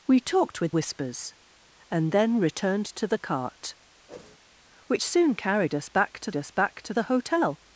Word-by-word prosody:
We 260 Hz, -2 st, +7 dB
talked 340 Hz, -, 0 dB
with 165 Hz, -1 st, -1 dB
whispers 145 Hz, -5 st, -3 dB, 0.6 s
and 160 Hz, -1 st, 0 dB
then 225 Hz, +3 st, +4 dB
returned 195 Hz, +3 st, 0 dB
to 220 Hz, -, -4 dB
the 220 Hz, -, +1 dB
cart, -, -, -5 dB, 1.1 s
which -, -, +1 dB
soon 340 Hz, -8 st, +4 dB
carried 190 Hz, -6 st, +1 dB
us 145 Hz, 0 st, -3 dB
back 200 Hz, +1 st, +1 dB
to -, -, -6 dB
us 145 Hz, 0 st, -4 dB
back 195 Hz, +1 st, 0 dB
to 215 Hz, -, -8 dB
the 230 Hz, -1 st, +1 dB
hotel. 255 Hz, +6 st, +1 dB
205 Hz, 165 wpm, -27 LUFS, 165-240 Hz, 1.1 s, We